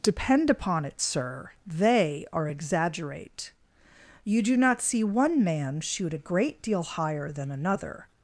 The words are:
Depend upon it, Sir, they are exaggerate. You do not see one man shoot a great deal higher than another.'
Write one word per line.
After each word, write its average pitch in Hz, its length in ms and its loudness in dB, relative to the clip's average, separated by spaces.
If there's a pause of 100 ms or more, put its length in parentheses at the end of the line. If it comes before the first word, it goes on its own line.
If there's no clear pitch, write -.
Depend 269 460 4
upon 180 360 0
it, - 180 -8
Sir, 127 520 -6 (140)
they 175 680 2
are 160 160 -2
exaggerate. 156 1080 -4 (720)
You 214 180 2
do 247 140 4
not 247 240 4
see 220 240 0
one 262 380 4
man 151 380 0
shoot 165 320 -4
a 156 60 -6
great 196 420 -2
deal 196 220 0
higher 151 480 -4
than 143 200 -6
another.' 160 580 -4 (160)